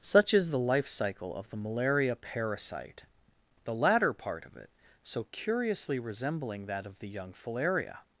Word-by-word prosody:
Such 205 +2 +7
is 195 -5 +6
the 135 -4 +1
life 130 +3 +3
cycle 100 -2 -1
of 100 - -9
the - - -8
malaria 125 +5 +2
parasite, 115 -3 -4 0.6
the 115 - -3
latter 210 - +5
part - - -7
of - - -21
it - - -17 0.3
so - - -5
curiously 215 - -1
resembling 115 -2 -4
that 100 0 -5
of 100 -1 -16
the 105 - -10
young 95 -2 -10
filaria. 135 - -2
120 Hz, 160 wpm, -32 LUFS, 105-150 Hz, 0.6 s, Such